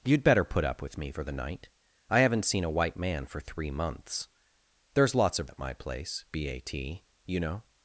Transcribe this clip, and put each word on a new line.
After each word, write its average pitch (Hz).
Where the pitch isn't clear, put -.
"You'd 139
better 113
put 82
up 67
with 69
me 71
for 71
the 73
night. 69
I 117
haven't 117
seen 95
a 82
white 82
man 87
for -
three 76
months. -
There's 139
lots 110
of 71
at -
my 65
place. -
B. 76
A. 65
T. 73
you 90
know." 85